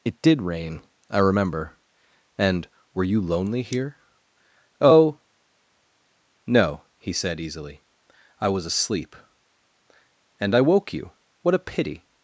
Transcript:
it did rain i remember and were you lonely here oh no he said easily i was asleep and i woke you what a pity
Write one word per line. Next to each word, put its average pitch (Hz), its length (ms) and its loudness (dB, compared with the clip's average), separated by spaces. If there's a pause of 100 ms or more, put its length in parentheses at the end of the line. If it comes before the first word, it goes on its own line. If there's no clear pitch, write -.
it - 180 -6
did 156 200 4
rain 82 400 -8 (280)
i 101 100 0
remember 95 580 0 (600)
and 92 300 0 (260)
were 92 100 -2
you 101 180 0
lonely 95 400 -2
here 127 360 -8 (800)
oh 156 400 6 (1300)
no 95 360 2 (160)
he - 160 -10
said 85 260 -6
easily 78 420 -12 (600)
i 104 80 -2
was 95 160 -4
asleep - 500 -6 (1200)
and 101 140 0
i 120 80 4
woke 180 320 2
you - 180 -10 (300)
what 175 140 0
a 180 40 -2
pity 85 460 -8 (180)